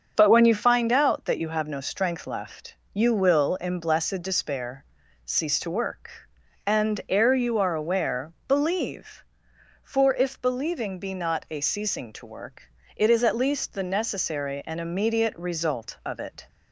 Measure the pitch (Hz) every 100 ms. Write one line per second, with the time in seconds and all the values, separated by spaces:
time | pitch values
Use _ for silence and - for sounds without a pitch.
0 | _ - 214 233 233 214 240 240 233 254
1 | 294 - - 165 160 160 151 139 - -
2 | 185 170 - 113 107 - - _ _ 196
3 | 240 220 185 160 143 185 180 180 160 160
4 | - 190 180 165 - 135 123 135 _ _
5 | _ _ - 165 156 - 170 185 233 -
6 | - - - _ _ _ - 214 214 208
7 | - 196 233 262 240 226 185 160 156 190
8 | 143 127 156 _ - 285 302 370 208 -
9 | - - _ _ _ _ - _ _ 269
10 | 269 254 262 - 247 254 302 320 208 185
11 | 190 190 170 160 - 156 - 208 208 165
12 | 117 107 110 110 113 - - _ - -
13 | 214 233 233 233 269 285 - 202 185 190
14 | 226 196 - 151 139 139 - 165 170 180
15 | 220 226 226 - 175 165 160 127 - -
16 | - 117 - - - _ _